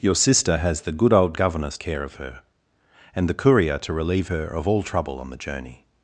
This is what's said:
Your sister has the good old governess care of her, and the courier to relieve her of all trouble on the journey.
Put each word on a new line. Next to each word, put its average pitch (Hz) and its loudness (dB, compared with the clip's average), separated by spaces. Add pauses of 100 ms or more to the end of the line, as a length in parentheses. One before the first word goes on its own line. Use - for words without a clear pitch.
Your 95 4
sister 92 2
has 80 -2
the 87 -6
good 110 4
old 92 4
governess 82 -2
care 73 -6
of 67 -12
her, 65 -14 (760)
and 90 0
the 85 0
courier 87 4
to - -8
relieve 85 -2
her 80 -4
of 80 -4
all 104 0
trouble 73 -4
on 65 -12
the 64 -14
journey. 65 -12 (160)